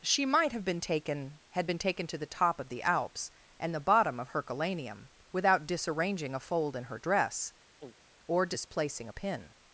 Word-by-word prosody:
She 280 - +5
might 300 +2 +5
have 230 -5 -5
been 180 -2 -1
taken 150 -3 -3
had 180 -1 -2
been 175 -1 -1
taken 185 -1 0
to 165 - -5
the 150 -1 -7
top 170 -3 +2
of 135 -1 -8
the 120 -2 -7
Alps - - +1 0.3
and 165 0 -3
the 155 - -3
bottom 145 - +5
of 120 - -6
Herculaneum, 140 - -4 0.2
without 185 -4 +5
disarranging 165 -3 -1
a 130 - -2
fold 150 0 -1
in 125 -1 -6
her - - -9
dress, - - +1 0.7
or 175 +3 +4
displacing 150 -9 -3
a - - -11
pin. 195 - -7
165 Hz, 185 wpm, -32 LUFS, 140-185 Hz, 0.7 s, She